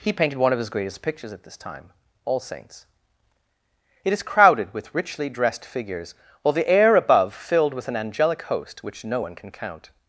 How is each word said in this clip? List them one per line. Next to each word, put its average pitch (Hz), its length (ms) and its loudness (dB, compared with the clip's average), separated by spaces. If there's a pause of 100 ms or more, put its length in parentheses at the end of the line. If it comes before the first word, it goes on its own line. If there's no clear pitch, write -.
He 214 100 -2
painted 147 280 0
one 127 120 4
of 127 60 2
his 117 140 -6
greatest 98 320 -6
pictures 151 280 -6
at 98 120 -14
this - 140 -20
time, 82 340 -16 (340)
"All 127 140 -2
Saints." - 480 -14 (1160)
It 190 80 0
is 202 120 -2
crowded 143 500 6
with - 220 -10
richly 147 340 -6
dressed 120 340 -2
figures, 95 520 -8 (260)
while 147 120 2
the 160 140 0
air 214 280 6
above 104 400 4
filled 156 400 0
with 123 120 -8
an 123 80 -6
angelic 151 460 -2
host - 420 -8
which - 220 -12
no 117 160 -4
one 87 160 -8
can 98 160 -16
count. 87 380 -12 (180)